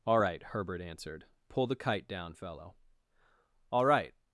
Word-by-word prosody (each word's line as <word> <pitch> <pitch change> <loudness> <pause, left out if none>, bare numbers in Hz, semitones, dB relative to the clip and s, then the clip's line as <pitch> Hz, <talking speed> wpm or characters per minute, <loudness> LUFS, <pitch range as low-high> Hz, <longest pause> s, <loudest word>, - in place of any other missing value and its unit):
"All 115 0 +6
right," 100 -6 +3
Herbert 90 -1 -5
answered. 85 -2 -11 0.2
"Pull 130 -1 +1
the 135 - 0
kite 100 -5 -1
down, 85 -4 -8
fellow." - - -13 1.0
"All 125 +1 +4
right." 145 +1 +5
100 Hz, 150 wpm, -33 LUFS, 90-125 Hz, 1.0 s, All